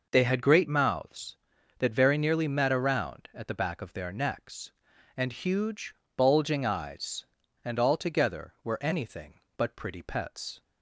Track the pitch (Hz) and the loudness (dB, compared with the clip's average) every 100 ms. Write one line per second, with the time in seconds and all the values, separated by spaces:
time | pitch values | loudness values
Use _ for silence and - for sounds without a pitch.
0 | _ 131 123 127 135 160 156 147 131 85 | _ 4 4 2 6 4 4 0 0 -2
1 | - - - - _ _ _ _ 123 110 | -8 -14 -16 -18 _ _ _ _ 0 4
2 | 131 147 151 160 156 139 135 131 135 131 | 4 4 0 0 0 0 0 2 0 0
3 | 76 - - - 113 92 92 85 95 98 | -4 -8 -18 -14 -8 -4 -4 -4 -10 -8
4 | 90 101 135 - - - - _ _ _ | -8 -4 -4 -6 -14 -16 -16 _ _ _
5 | _ - 127 - 180 190 214 214 - _ | _ -4 -4 -2 -2 0 -2 -6 -12 _
6 | _ - 131 151 147 147 120 101 78 73 | _ 4 6 6 2 0 0 -2 -6 -10
7 | - - _ _ _ _ 123 117 123 160 | -12 -12 _ _ _ _ -6 2 2 2
8 | 175 156 123 82 76 _ 117 113 147 175 | 0 2 0 0 -12 _ -6 -2 -2 -2
9 | 117 - 73 - _ - 120 - 101 87 | -6 -10 -14 -20 _ -4 -4 -2 -10 -10
10 | - 123 82 - - - _ _ | -6 -6 -6 -10 -14 -14 _ _